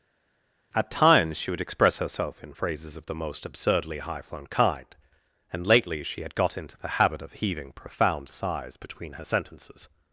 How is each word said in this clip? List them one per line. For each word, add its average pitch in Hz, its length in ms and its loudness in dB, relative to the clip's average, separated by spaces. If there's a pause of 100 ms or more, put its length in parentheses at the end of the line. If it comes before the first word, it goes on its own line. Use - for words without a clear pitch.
(720)
At 110 160 0
times 107 460 6
she - 140 -4
would 87 100 -2
express - 380 4
herself 82 440 -4
in 73 120 -14
phrases 78 440 -4
of 76 100 -12
the 80 80 -6
most 78 300 -6
absurdly 78 540 0
high 73 240 -8
flown 71 240 -12
kind, 78 400 2 (680)
and 87 140 -4
lately 90 360 4
she - 200 -8
had 78 140 -8
got 90 200 0
into 82 200 -10
the - 200 -6
habit 78 260 2
of 71 100 -14
heaving 78 400 -4
profound - 560 0
sighs 73 480 -4
between - 380 -12
her 76 100 -10
sentences. - 680 -4 (240)